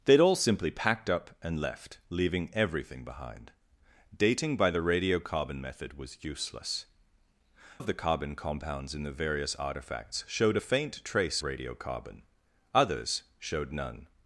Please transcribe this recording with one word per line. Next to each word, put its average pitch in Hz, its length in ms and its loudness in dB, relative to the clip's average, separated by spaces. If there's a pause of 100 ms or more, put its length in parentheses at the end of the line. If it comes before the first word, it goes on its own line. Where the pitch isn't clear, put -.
They'd 139 140 10
all 180 160 8
simply 92 360 2
packed - 380 0
up 87 220 0 (120)
and 82 160 -2
left, - 400 -6 (100)
leaving 90 440 0
everything 78 500 -2
behind. 62 480 -12 (640)
Dating 123 420 4
by 95 140 4
the 85 100 0
radiocarbon 85 800 0
method 67 380 -10
was 67 260 -14
useless. - 600 -8 (920)
Of 117 100 -8
the 98 80 0
carbon 73 400 0
compounds 71 600 -4
in 73 80 -4
the 73 80 -4
various 73 460 -2
artifacts 69 680 -6
showed 107 300 2
a 104 40 2
faint 139 460 -2
trace 90 360 0
radiocarbon, 62 840 -8 (500)
others 87 500 2 (160)
showed 73 340 -4
none. 65 340 -8 (180)